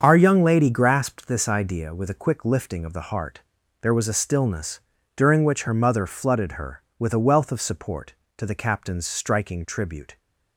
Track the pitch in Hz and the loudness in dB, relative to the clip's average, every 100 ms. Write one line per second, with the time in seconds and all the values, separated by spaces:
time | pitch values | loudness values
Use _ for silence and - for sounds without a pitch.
0 | 139 170 185 190 165 165 143 117 123 139 | 6 8 8 6 4 4 4 4 2 2
1 | 127 - - 120 - 104 98 87 78 85 | -2 -10 -6 -4 0 -2 -2 -6 -6 -8
2 | 95 98 - 151 113 127 - 90 82 85 | -8 -4 -4 -2 0 -2 -2 -8 -6 -10
3 | - 104 76 - _ _ _ _ 113 117 | -6 -6 -6 -12 _ _ _ _ -2 0
4 | 110 107 - 143 127 82 78 - _ _ | 0 -4 -2 0 0 -4 -8 -14 _ _
5 | _ - 139 156 151 135 - 113 123 113 | _ 2 4 4 2 0 -2 0 2 0
6 | 92 - 131 120 90 - 69 67 _ _ | -4 -4 -2 0 -2 -8 -12 -14 _ _
7 | 117 113 120 147 147 123 - 98 - 80 | -2 0 4 2 2 -6 -6 -8 -8 -10
8 | - _ _ - 92 104 117 101 - 90 | -10 _ _ -12 -8 -6 -4 -4 -4 -6
9 | 82 - - 107 101 87 82 - 92 78 | -6 -8 -2 -2 -2 -8 -8 -6 -6 -8
10 | - - _ _ _ | -14 -20 _ _ _